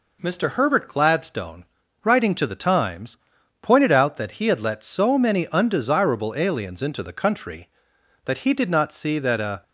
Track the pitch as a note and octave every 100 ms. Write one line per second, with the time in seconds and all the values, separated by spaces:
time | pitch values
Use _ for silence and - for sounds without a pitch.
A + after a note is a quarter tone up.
0 | _ _ E3+ F3 D3+ - C#4+ C#4 - C#3+
1 | D3+ E3 - - E2+ E2 - _ _ _
2 | G#3+ B3 A3+ F3+ B2+ G2 F3+ F#3 G#2 E2+
3 | A2+ - _ _ _ _ - E3 A#3+ C3+
4 | C#3+ - A2+ - A3 D3 A2 G#2+ - -
5 | G#3+ C#4 B3 G3 E3 D#3+ A3+ F#3+ A2 D#3+
6 | F#3+ A2 G#2+ C3 F#3+ C#3+ F#2+ F2+ C#3+ C#3+
7 | F2 - G3+ G#3+ - E2 E2+ _ _ _
8 | _ _ - C3 C4 C#4 G3+ E3 D3+ -
9 | D3+ D3+ C3 A2+ G#2 G2 _